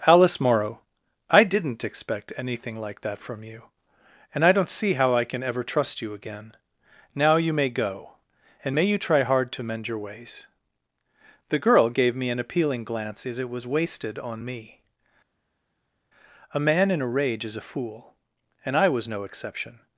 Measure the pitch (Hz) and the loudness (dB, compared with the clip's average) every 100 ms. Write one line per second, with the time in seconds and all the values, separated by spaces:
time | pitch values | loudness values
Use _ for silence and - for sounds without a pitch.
0 | - 175 180 - 131 113 107 - _ _ | 8 8 8 4 2 2 0 -8 _ _
1 | _ _ _ 175 214 202 160 117 104 - | _ _ _ 6 6 0 -2 -6 -8 -8
2 | - 107 - - 127 120 120 110 107 101 | -6 -6 -6 -8 -6 -6 -8 -8 -10 -8
3 | 110 101 - 110 110 113 - _ _ _ | -8 -8 -10 -12 -12 -16 -20 _ _ _
4 | _ _ _ 139 165 190 180 - 208 165 | _ _ _ 2 4 4 0 -2 0 2
5 | 131 123 120 123 131 120 123 151 135 - | 2 2 0 -6 -4 -6 -2 -2 -2 -4
6 | 110 104 110 104 110 _ _ _ _ _ | -8 -10 -12 -14 -16 _ _ _ _ _
7 | _ 139 151 160 165 151 135 120 107 95 | _ 0 2 4 2 0 0 0 -2 -4
8 | 73 _ _ _ _ _ 139 139 196 202 | -14 _ _ _ _ _ -4 0 0 0
9 | - 151 123 131 123 - 117 113 110 113 | 2 2 4 2 0 -6 -6 -8 -6 -8
10 | 104 104 120 - - _ _ _ _ _ | -8 -12 -14 -16 -18 _ _ _ _ _
11 | _ _ - _ _ 147 220 226 117 123 | _ _ -20 _ _ 0 6 6 6 4
12 | 123 123 127 120 120 175 151 123 113 113 | 2 2 -4 -4 -2 0 0 -2 -4 -6
13 | 107 107 127 120 123 123 120 147 165 - | -6 -8 -8 -6 -6 -6 -4 -2 -2 -4
14 | 113 110 120 113 117 123 110 _ _ _ | -6 -8 -10 -8 -8 -10 -14 _ _ _
15 | _ _ _ _ _ _ _ _ _ _ | _ _ _ _ _ _ _ _ _ _
16 | _ _ _ - - 143 151 160 196 170 | _ _ _ -20 -6 -2 2 2 2 2
17 | 123 127 139 110 107 104 - 143 120 110 | 0 0 0 -2 -6 -8 -8 -8 -8 -10
18 | - _ _ _ _ _ 135 139 190 123 | -20 _ _ _ _ _ -2 2 2 2
19 | 110 104 98 - 107 - - 120 _ | -4 -8 -8 -8 -10 -8 -12 -14 _